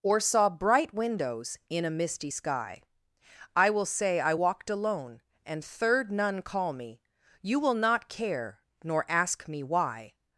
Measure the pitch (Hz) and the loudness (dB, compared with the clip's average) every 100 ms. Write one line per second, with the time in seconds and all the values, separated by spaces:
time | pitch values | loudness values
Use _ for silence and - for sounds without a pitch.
0 | 196 214 - 226 208 170 196 254 320 202 | 4 2 4 4 4 2 4 4 4 -2
1 | 233 214 131 117 120 - _ 170 165 160 | -2 -2 -2 -4 -8 -14 _ -2 -2 0
2 | 170 - 147 - 156 131 104 95 _ _ | -2 -4 -8 -6 -4 -4 -6 -12 _ _
3 | _ _ _ - - - 196 208 196 - | _ _ _ -20 -2 4 4 4 -2 0
4 | 196 175 143 160 175 190 - 202 214 185 | 2 2 2 2 2 0 -6 -2 -2 -4
5 | 127 117 _ _ - 156 - - 226 254 | -8 -16 _ _ -10 -8 -8 -2 2 2
6 | 220 202 202 190 - 202 180 135 117 113 | 2 -2 -2 -2 -6 -4 -4 -4 -10 -14
7 | _ _ _ _ 185 277 285 233 220 233 | _ _ _ _ -2 2 2 2 2 2
8 | - - 220 143 110 - _ _ 160 156 | -2 -6 -4 -2 -6 -10 _ _ -2 -2
9 | - 170 175 - - 151 135 175 147 113 | 2 0 0 -4 -8 -10 -2 0 0 -6
10 | 110 _ _ | -16 _ _